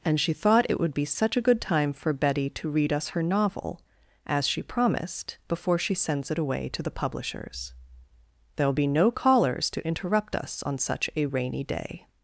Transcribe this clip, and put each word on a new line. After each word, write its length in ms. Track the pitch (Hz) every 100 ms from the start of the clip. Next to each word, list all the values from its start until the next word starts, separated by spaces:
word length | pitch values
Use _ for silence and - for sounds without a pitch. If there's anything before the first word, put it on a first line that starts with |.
And 160 | 160 151
she 140 | -
thought 360 | 151 208 226 240
it 100 | -
would 140 | 165
be 120 | 143
such 320 | 143 - 220 247
a 40 |
good 200 | 240 233
time 320 | - 160 147
for 200 | 143 160
Betty 360 | 139 143 139 139
to 180 | - 156
read 220 | 151 147
us 180 | 147 -
her 140 | 170
novel, 580 | 165 202 208 - 82 - _ _ _ _
as 220 | - 143 139
she 160 | -
promised, 760 | - - 240 - - - - - _
before 300 | 170 - 175
she 160 | -
sends 380 | 190 - 143 139
it 80 | 156
away 300 | 147 135 131
to 140 | -
the 80 | 147
publishers. 840 | - 139 127 - - - - - - - - - - _ _ _
There'll 180 | - 139
be 140 | 135 143
no 240 | 143 214
callers 580 | 233 262 262 139 - -
to 160 | - 160
interrupt 480 | 165 180 214 208
us 280 | - 135 -
on 140 | 139 139
such 300 | - 135 - -
a 100 |
rainy 380 | 143 135 127 131
day." 440 | 139 - - 170 - _